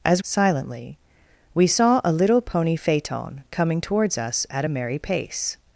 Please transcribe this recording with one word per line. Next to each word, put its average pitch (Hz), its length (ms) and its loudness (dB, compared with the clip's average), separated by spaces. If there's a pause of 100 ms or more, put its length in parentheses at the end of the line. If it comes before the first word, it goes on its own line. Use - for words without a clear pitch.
As 180 200 2
silently, 135 760 -2 (560)
we 180 120 4
saw 240 380 4
a 170 80 2
little 208 300 4
pony 165 340 0
phaeton 139 720 -4
coming 165 300 0
towards 208 380 0
us 117 320 -4
at 139 160 -4
a - 20 -2
merry 131 320 -4
pace. - 580 -6 (200)